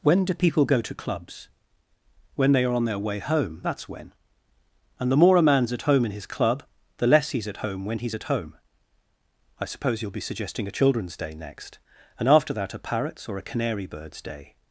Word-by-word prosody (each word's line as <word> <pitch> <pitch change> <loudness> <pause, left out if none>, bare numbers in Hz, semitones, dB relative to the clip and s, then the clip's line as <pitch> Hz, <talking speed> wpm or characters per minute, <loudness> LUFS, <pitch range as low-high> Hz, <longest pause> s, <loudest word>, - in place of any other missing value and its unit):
When 175 +6 +5
do 185 - 0
people 165 -4 +3
go 135 -4 +3
to - - -8
clubs? - - -8 0.8
When 140 0 +4
they 130 -2 +4
are 125 -1 0
on 120 -1 +1
their 110 -3 -2
way 105 0 -3
home 140 - -1
that's - - -5
when; - - -13 0.9
and 125 0 0
the 135 - +3
more 180 +4 +8
a 175 - +5
man's 135 -5 +4
at 120 - -5
home 140 -4 +4
in 110 - -4
his 100 -1 -9
club, - - 0 0.3
the - - -1
less 150 +3 +6
he's 115 -5 -3
at 105 - -8
home 95 -2 -5
when 110 +2 -3
he's 120 -2 -4
at 110 - -6
home. - - -2 1.1
I - - -3
suppose 115 -2 -3
you'll 105 -4 -6
be - - -6
suggesting 100 - -5
a - - -8
children's 120 -10 +2
day 80 - -7
next, 80 -2 -13 0.4
and 120 - 0
after 155 0 +6
that 100 -2 -5
a - - -8
parrot's - - -5
or 100 - -6
a - - -10
canary 115 -5 -3
bird's 75 -1 -12
day." 75 -2 -13
120 Hz, 215 wpm, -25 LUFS, 100-140 Hz, 1.1 s, more